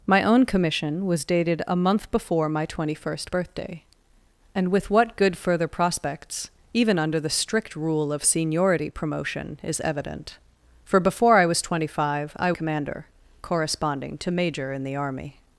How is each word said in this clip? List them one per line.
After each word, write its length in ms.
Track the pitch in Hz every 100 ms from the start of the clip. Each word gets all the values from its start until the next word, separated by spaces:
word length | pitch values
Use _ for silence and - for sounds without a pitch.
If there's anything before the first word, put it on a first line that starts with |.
| -
My 160 | 196
own 220 | 196 240
commission 600 | 262 190 170 - 151 160
was 200 | 190 170
dated 360 | - 175 170 170 -
a 80 |
month 340 | 180 180 208 -
before 380 | 226 - 165 156
my 160 | 156
twenty 300 | 160 - 151
first 380 | 151 160 151 -
birthday, 520 | 180 175 - - 165 _ _ _ _ _ _ _
and 140 | 190 180
with 200 | 196 -
what 280 | 208 233 -
good 200 | 196 175
further 300 | - 170 165
prospects, 840 | - 175 - 147 147 - - - _ _
even 260 | 226 220 180
under 200 | 156 160
the 100 | 151
strict 460 | - - 220 -
rule 380 | 156 160 156 147
of 120 | 147
seniority 640 | - 170 160 160 190 165 151
promotion, 720 | - 156 147 143 139 - 147
is 180 | 165 151
evident, 580 | - 147 147 78 - - _ _ _ _
for 160 | - 190
before 360 | 180 - 233 214
I 100 | 175
was 140 | 170
twenty 260 | - 170 156
five 460 | - 147 147 147 -
I 160 | 180
commander, 540 | 170 160 151 143 - - _ _ -
corresponding 760 | - 170 156 - 151 139 135 147
to 120 | -
major 400 | 175 175 143 135
in 120 | 135
the 120 | 135 139
army. 400 | 143 131 143 - _